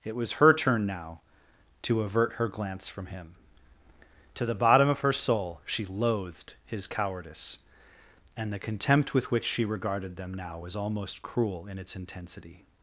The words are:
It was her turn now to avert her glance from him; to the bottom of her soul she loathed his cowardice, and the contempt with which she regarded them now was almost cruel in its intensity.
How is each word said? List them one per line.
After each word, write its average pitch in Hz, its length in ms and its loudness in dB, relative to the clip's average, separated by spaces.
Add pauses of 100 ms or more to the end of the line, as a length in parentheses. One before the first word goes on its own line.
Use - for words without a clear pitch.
It 110 120 -6
was 120 180 -2
her 156 200 8
turn 117 320 2
now 85 340 -6 (640)
to 113 180 2
avert 107 320 2
her 117 140 0
glance 98 400 -6
from 95 200 -8
him; 82 220 -12 (1040)
to 123 100 -2
the 117 100 -2
bottom 120 340 8
of 143 100 0
her 139 140 2
soul 98 520 0
she - 200 -2
loathed 98 720 -2 (100)
his 104 220 -6
cowardice, 92 720 -6 (760)
and 110 160 -4
the 101 80 -4
contempt 143 540 2
with - 180 0
which 117 140 0
she - 200 0
regarded 98 520 -4
them 92 160 -8
now 87 260 -8
was 87 180 -10
almost 104 460 -4
cruel 98 480 -2
in 95 100 -10
its 92 160 -6
intensity. 87 680 -12 (220)